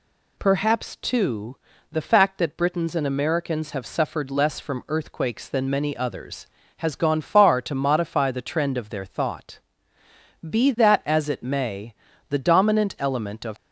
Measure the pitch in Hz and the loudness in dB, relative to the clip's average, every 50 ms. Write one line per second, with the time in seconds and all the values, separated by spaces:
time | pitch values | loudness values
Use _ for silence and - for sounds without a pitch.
0 | _ _ _ _ _ _ _ _ - 196 190 165 - 220 226 226 - - - _ | _ _ _ _ _ _ _ _ 2 2 2 4 4 2 2 0 -2 -16 -16 _
1 | - - - 247 202 147 113 104 104 117 143 _ _ _ _ _ _ _ - 156 | -6 -2 0 0 0 0 -2 -4 -6 -10 -12 _ _ _ _ _ _ _ -6 -6
2 | - - 226 196 190 190 _ - 180 151 _ - 170 180 - 180 165 165 156 165 | 0 4 4 4 4 4 _ -2 -2 -2 _ -2 -2 0 0 -2 -4 -2 -2 -2
3 | 147 139 135 139 143 156 165 170 _ - 160 156 156 - - 139 117 - - - | -2 0 0 0 0 0 0 -2 _ -4 -4 -4 -4 -4 -6 -8 -8 -6 -2 -2
4 | 156 - - 160 139 131 139 143 147 151 - - - - 135 123 - - 151 160 | -2 -2 -2 -6 -6 -2 0 0 0 0 -2 -6 -8 -8 -8 -8 -6 -4 -4 -4
5 | 151 - - - 143 123 117 - - - - 135 135 135 139 143 147 147 - - | -4 -6 -6 -4 -4 -4 -4 -8 -10 -4 -4 -2 -2 -2 -2 -2 -2 -4 -4 -4
6 | 131 120 113 85 67 - - - - _ _ _ _ _ _ _ - 160 143 _ | -6 -6 -6 -10 -12 -14 -16 -18 -18 _ _ _ _ _ _ _ -6 -6 -2 _
7 | 170 156 156 156 143 - - 208 202 180 135 123 - - 147 135 135 139 147 160 | 0 0 0 0 -4 2 4 6 6 6 6 2 -2 -4 -4 -2 0 2 2 0
8 | 170 - - 151 139 135 120 127 - - - 165 147 139 131 127 107 107 117 98 | 0 -2 0 0 0 0 -2 -4 -8 -6 -4 -2 -2 0 -2 -4 -6 -6 -8 -8
9 | 95 - _ - 139 120 87 - - - - - _ _ _ _ _ _ _ _ | -8 -8 _ -4 -4 -4 -4 -8 -14 -20 -20 -20 _ _ _ _ _ _ _ _
10 | _ _ _ - _ _ _ _ - 160 151 226 247 277 233 233 226 208 214 - | _ _ _ -20 _ _ _ _ -12 -4 0 2 2 2 4 4 6 6 4 4
11 | _ - 156 160 147 151 135 - - 127 139 139 131 113 98 98 104 117 - _ | _ 0 0 0 0 0 -4 -4 -4 -4 -2 -2 -2 -2 -4 -6 -10 -12 -16 _
12 | _ _ _ _ _ _ 143 139 123 175 165 180 202 214 214 214 214 196 - - | _ _ _ _ _ _ -4 -2 2 4 4 6 4 4 2 2 0 -2 -4 -4
13 | 135 139 135 120 107 101 104 110 - 113 104 _ _ _ | -2 -2 -2 -2 -4 -6 -8 -8 -8 -10 -10 _ _ _